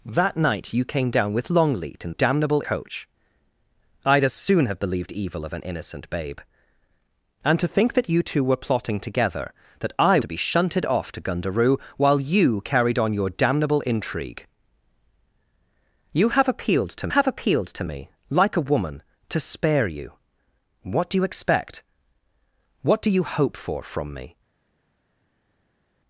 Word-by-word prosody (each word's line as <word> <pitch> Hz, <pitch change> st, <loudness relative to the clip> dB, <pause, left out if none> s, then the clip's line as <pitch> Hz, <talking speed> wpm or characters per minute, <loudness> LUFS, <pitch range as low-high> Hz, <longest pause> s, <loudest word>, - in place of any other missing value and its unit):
That 180 Hz, 0 st, 0 dB
night 155 Hz, -7 st, -1 dB
you 125 Hz, +2 st, +1 dB
came 130 Hz, -1 st, -2 dB
down 105 Hz, -4 st, +1 dB
with 120 Hz, +3 st, -3 dB
Longleat 160 Hz, -7 st, 0 dB
in 85 Hz, -, -6 dB
damnable 145 Hz, -, +1 dB
coach -, -, -6 dB, 1.0 s
I'd 140 Hz, 0 st, +5 dB
as 130 Hz, -, +3 dB
soon 185 Hz, -7 st, +6 dB
have 100 Hz, -6 st, -5 dB
believed 90 Hz, -2 st, -4 dB
evil 90 Hz, -6 st, -7 dB
of 80 Hz, -, -10 dB
an 85 Hz, -, -7 dB
innocent 85 Hz, -3 st, -5 dB
babe. 70 Hz, -, -7 dB, 1.1 s
And 155 Hz, +3 st, +3 dB
to 175 Hz, -, +3 dB
think 215 Hz, +7 st, +1 dB
that 250 Hz, -8 st, 0 dB
you 170 Hz, +1 st, +2 dB
two 145 Hz, -5 st, 0 dB
were 130 Hz, 0 st, 0 dB
plotting 120 Hz, -5 st, -1 dB
together -, -, -3 dB, 0.3 s
that -, -, -5 dB
I -, -, +6 dB
to -, -, -4 dB
be 80 Hz, -, -8 dB
shunted 175 Hz, -, +1 dB
off -, -, -1 dB
to -, -, -11 dB
Gundaroo 95 Hz, +9 st, 0 dB, 0.2 s
while 140 Hz, +1 st, +4 dB
you 140 Hz, -, +2 dB
carried 120 Hz, +1 st, +1 dB
on 110 Hz, -2 st, +1 dB
your 100 Hz, -2 st, -2 dB
damnable 145 Hz, +9 st, +1 dB
intrigue! 110 Hz, -, -5 dB, 1.6 s
You 195 Hz, +10 st, +3 dB
have 270 Hz, +1 st, +3 dB
appealed 255 Hz, -, 0 dB
to -, -, -5 dB
have 280 Hz, -1 st, +3 dB
appealed 100 Hz, -, -1 dB
to -, -, -6 dB
me, 70 Hz, -5 st, -10 dB, 0.2 s
like 185 Hz, +8 st, +2 dB
a 165 Hz, -7 st, -1 dB
woman, 80 Hz, -, -1 dB, 0.3 s
to 160 Hz, -, 0 dB
spare 150 Hz, -5 st, +6 dB
you. 75 Hz, -5 st, -11 dB, 0.7 s
What 170 Hz, -, -2 dB
do 190 Hz, -, +1 dB
you 185 Hz, -, +2 dB
expect? 190 Hz, -, +1 dB, 1.0 s
What 215 Hz, +1 st, +2 dB
do 220 Hz, -, +2 dB
you 190 Hz, -2 st, +2 dB
hope 145 Hz, -6 st, -2 dB
for -, -, -7 dB
from 75 Hz, 0 st, -8 dB
me? 65 Hz, -2 st, -14 dB
135 Hz, 160 wpm, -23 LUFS, 100-165 Hz, 1.6 s, soon